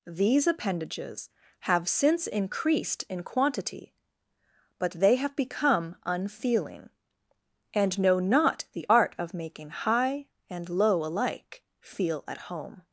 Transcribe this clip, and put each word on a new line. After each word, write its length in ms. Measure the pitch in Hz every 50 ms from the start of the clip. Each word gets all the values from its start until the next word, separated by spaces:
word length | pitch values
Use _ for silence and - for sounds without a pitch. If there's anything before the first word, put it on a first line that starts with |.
| _
These 420 | 170 170 160 202 220 254 285 277
appendages 800 | 339 339 - - 208 180 170 160 160 - 175 147 135 113 - - - _ _ _ _ _ _
have 260 | - - 180 175 170
since 380 | - - - 277 294 330 339 -
increased 760 | - - 208 196 196 - - - 311 330 202 147 - - - -
in 200 | _ 185 180 175
quantity, 720 | - - 247 262 294 269 - 180 - - - - _ _ _ _ _ _ _ _ _ _ _ _ _ _ _ _ _ _ _
but 140 | 165 175 -
they 220 | 165 190 202 240
have 200 | 254 269 277 _
become 600 | - 254 262 - - 285 294 226 170 165 165 175 _ _
unfeeling, 840 | - 180 180 185 202 - - - 247 240 208 151 - 90 85 - - _ _ _ _ _ _ _ _ _ _ _ _ _ _ _ _ -
and 260 | 208 202 196 180 202
know 200 | 190 190 185 185
not 460 | 185 190 226 294 320 277 - - - _ _
the 140 | - - -
art 260 | 220 240 190 - - -
of 160 | 175 165 -
making 360 | 175 165 160 _ - 156 151
high 580 | 165 - - 214 226 240 254 262 277 285 277 _ _ _ _ _
and 200 | 180 175 175 180
low 360 | 175 180 208 220 208 170 156
alike 580 | 160 160 196 247 196 - - _ _ - - _ _ _ _
feel 420 | _ - - - 190 165 160 147 - -
at 180 | - - -
home. 360 | - 180 160 - - - 180 _ _